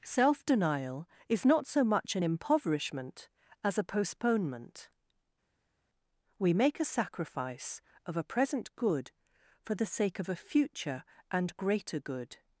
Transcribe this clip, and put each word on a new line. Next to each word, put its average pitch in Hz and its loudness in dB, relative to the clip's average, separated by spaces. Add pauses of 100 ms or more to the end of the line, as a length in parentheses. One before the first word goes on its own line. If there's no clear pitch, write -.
Self 277 2
denial 151 0 (220)
is 233 0
not 285 6
so 285 2
much 214 2
an 185 2
impoverishment 165 0 (380)
as 196 0
a 208 0
postponement: 196 -2 (1500)
we 180 4
make 254 2
a 302 0
sacrifice - -6 (260)
of 160 -4
a 165 -2
present - -2
good 165 0 (520)
for 214 -4
the 214 -2
sake - -2
of 175 -4
a 185 -2
future - -2 (260)
and 180 0
greater 196 -2
good. 127 -8 (180)